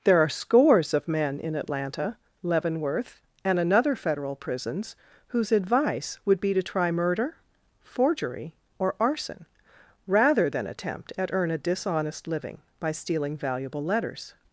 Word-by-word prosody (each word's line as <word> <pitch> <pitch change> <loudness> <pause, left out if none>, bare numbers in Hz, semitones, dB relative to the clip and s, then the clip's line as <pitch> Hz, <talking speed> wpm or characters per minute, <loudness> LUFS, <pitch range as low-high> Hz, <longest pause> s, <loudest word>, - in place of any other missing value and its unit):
There 185 -4 +7
are 155 - +4
scores 235 - +6
of 150 - +1
men 150 -3 -1
in 160 0 -4
Atlanta, 145 - -4 0.2
Leavenworth, 165 - -1 0.2
and 190 -2 +2
another 210 - +4
Federal 145 - -3
prisons 140 - -6 0.3
whose 235 -4 -1
advice 230 +7 +1
would 195 -2 +4
be 195 +1 +1
to 190 -1 +2
try 180 -1 0
murder, 180 - 0 0.5
forgery, 260 - -1 0.2
or 190 0 0
arson 255 +7 -1 0.6
rather 220 +10 +5
than - - -3
attempt - - -8
at 185 -1 -2
earn 180 -3 +1
a 160 - -1
dishonest 160 -1 -2
living 160 -2 -5 0.2
by 160 - -1
stealing 155 -1 -3
valuable 135 +1 -4
letters. 210 +8 -3
175 Hz, 140 wpm, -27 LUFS, 155-210 Hz, 0.6 s, There